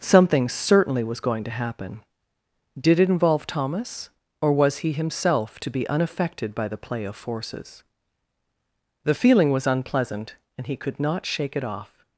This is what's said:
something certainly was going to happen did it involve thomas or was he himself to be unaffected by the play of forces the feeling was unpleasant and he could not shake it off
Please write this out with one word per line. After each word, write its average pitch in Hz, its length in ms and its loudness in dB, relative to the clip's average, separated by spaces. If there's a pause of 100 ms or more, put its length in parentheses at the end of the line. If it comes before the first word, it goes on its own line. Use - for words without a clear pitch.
something 165 460 6
certainly 135 540 2
was 113 160 -6
going 113 240 -2
to 113 80 -8
happen 110 500 -8 (760)
did 160 220 4
it 185 80 6
involve 170 380 2
thomas 156 640 -6 (320)
or 151 100 2
was 143 280 2
he 160 120 -2
himself 151 680 -2
to - 100 -8
be 127 180 -4
unaffected 156 680 -2
by 110 120 -2
the 104 80 -6
play 113 300 -8
of 101 100 -8
forces - 680 -10 (1200)
the 151 100 2
feeling 190 400 6
was 135 160 0
unpleasant 127 720 -2 (200)
and 127 100 -8
he 135 100 -4
could - 220 -8
not 156 260 -2
shake - 300 -6
it 139 80 -2
off 107 420 -10 (120)